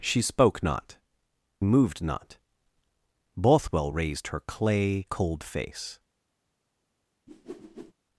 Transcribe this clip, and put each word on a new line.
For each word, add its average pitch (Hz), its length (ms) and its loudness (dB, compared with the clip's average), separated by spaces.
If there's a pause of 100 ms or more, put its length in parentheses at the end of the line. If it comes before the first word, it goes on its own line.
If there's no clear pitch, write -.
She 120 200 0
spoke - 400 4
not, 73 340 -4 (640)
moved 107 400 4
not. - 360 -6 (1000)
Bothwell 92 540 2
raised 76 380 -4
her 80 140 -8
clay 101 680 -2
cold 82 340 -4
face. - 560 -10 (2250)